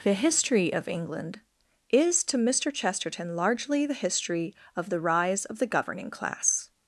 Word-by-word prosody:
The 200 - +4
history 265 - +3
of - - -3
England 170 +3 -7 0.5
is 340 +8 +5
to 270 - 0
Mister 250 +5 +2
Chesterton 175 - -3
largely 245 +11 0
the 285 -4 -5
history 175 -3 -1 0.2
of 175 +2 -5
the 175 -1 -1
rise 175 +4 +1
of 220 - -12
the 255 - +1
governing - - -3
class. - - 0
200 Hz, 155 wpm, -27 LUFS, 175-260 Hz, 0.5 s, is